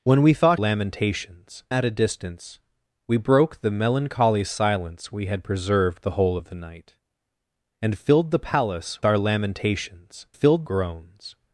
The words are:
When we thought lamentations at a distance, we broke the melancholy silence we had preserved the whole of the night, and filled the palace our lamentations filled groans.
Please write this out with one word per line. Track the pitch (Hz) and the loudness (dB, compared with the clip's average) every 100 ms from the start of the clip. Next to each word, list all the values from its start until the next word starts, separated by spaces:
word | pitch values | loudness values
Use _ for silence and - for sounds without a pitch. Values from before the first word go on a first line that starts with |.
When | 127 135 | 4 6
we | 151 | 6
thought | 147 165 | 6 2
lamentations | 170 107 107 98 - 104 95 - 87 _ - _ | 2 0 0 -4 -2 -2 -2 -10 -20 _ -20 _
at | 127 123 | -2 -2
a | |
distance, | 110 110 - 90 87 - - _ _ _ _ - | 0 -2 -2 -12 -12 -18 -20 _ _ _ _ -4
we | 117 | -2
broke | 110 135 160 - | 4 4 4 0
the | 110 | -4
melancholy | 104 113 131 143 - 117 107 | -2 -2 -2 -4 2 2 2
silence | 95 - 104 101 85 85 - | -2 -2 0 0 -6 -14 -12
we | 104 | -8
had | 95 98 | -6 -6
preserved | - 98 90 101 92 85 | -4 -4 2 2 2 -2
the | 101 | -6
whole | 92 92 | 0 0
of | 90 82 | 0 -8
the | 87 | -16
night, | 82 82 _ _ _ _ _ _ _ _ _ _ | -16 -18 _ _ _ _ _ _ _ _ _ _
and | 110 101 | -4 -4
filled | - 147 165 | 2 2 2
the | 165 | -4
palace | - 147 110 87 - - 107 | 0 -2 0 -4 -10 -2 2
our | 104 | 2
lamentations | 104 107 101 95 107 101 - 87 87 - - | 2 0 -2 -2 -2 -2 -6 -16 _ -20 -20
filled | _ 143 165 | _ 2 2
groans. | 151 98 87 82 82 95 - - _ | 0 -2 -2 -8 -18 _ -20 -20 _